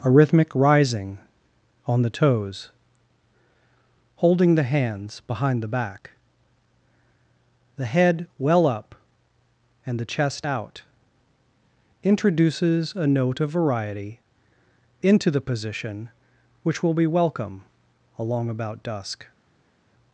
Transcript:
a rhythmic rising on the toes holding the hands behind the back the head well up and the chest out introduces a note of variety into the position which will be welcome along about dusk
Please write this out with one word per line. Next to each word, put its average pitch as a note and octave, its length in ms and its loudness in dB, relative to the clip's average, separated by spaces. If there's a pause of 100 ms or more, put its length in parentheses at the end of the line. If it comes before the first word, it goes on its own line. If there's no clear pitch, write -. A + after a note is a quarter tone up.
a C3+ 60 2
rhythmic D3+ 460 6
rising C3 640 2 (680)
on B2 160 0
the A#2+ 80 0
toes A2 640 0 (1400)
holding F3 400 4
the D#3 80 2
hands A#2 640 -4
behind B2 340 -2
the A2 60 -6
back G#2+ 440 -8 (1700)
the C3+ 80 -6
head E3+ 400 2 (140)
well D#3+ 260 4
up A2+ 300 -4 (920)
and A#2+ 140 -4
the A#2 60 -4
chest C#3+ 420 -4
out B2+ 380 -8 (1160)
introduces E3 920 0
a E3+ 120 -2
note C3+ 340 0
of D3+ 100 -2
variety A2+ 680 -4 (840)
into F#3+ 280 4
the C#3 100 0
position A2 680 -8 (540)
which D#3+ 180 -2
will E3 120 0
be E3 140 2
welcome C#3+ 560 -2 (540)
along A#2 320 -4
about A2 340 -8
dusk G#2 420 -12 (880)